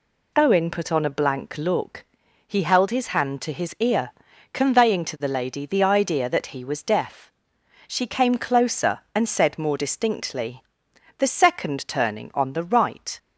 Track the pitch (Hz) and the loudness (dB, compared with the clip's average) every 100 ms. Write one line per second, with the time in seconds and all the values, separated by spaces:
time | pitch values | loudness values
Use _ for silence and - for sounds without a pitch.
0 | _ _ _ - 302 185 170 175 - 160 | _ _ _ 2 4 4 2 -6 -2 0
1 | 147 139 143 139 - - 160 165 - - | 0 0 0 0 -6 -6 -2 -2 -4 -14
2 | _ _ _ _ _ 202 160 185 190 247 | _ _ _ _ _ -4 4 4 4 -2
3 | - 175 139 139 - 139 170 - 240 175 | -2 -2 -2 -4 -8 -6 -8 -2 0 0
4 | 123 _ _ _ _ - 269 247 240 185 | -2 _ _ _ _ 0 4 6 4 2
5 | 160 151 139 135 127 143 143 190 190 202 | -4 -4 -4 -2 -4 -6 -4 0 2 2
6 | 202 151 127 156 - 135 127 147 - 202 | 2 0 0 -2 -4 -12 -6 -6 0 0
7 | 123 - - _ _ _ _ _ - - | 0 -14 -20 _ _ _ _ _ -12 -6
8 | 240 - 247 247 - 240 240 - 113 - | -6 2 2 2 2 2 2 0 -2 -2
9 | _ 214 226 - 156 - 156 143 143 - | _ -2 -2 2 2 2 -4 -2 -4 -2
10 | 226 202 - 131 117 123 _ _ _ _ | -4 -4 -8 -6 -8 -10 _ _ _ _
11 | _ _ 269 - 359 - 160 139 - 151 | _ _ -2 4 2 2 -6 -6 -4 -2
12 | 113 107 117 - 131 147 175 233 151 - | -2 -4 -8 -4 -2 -4 0 2 0 -4
13 | - - _ | -14 -14 _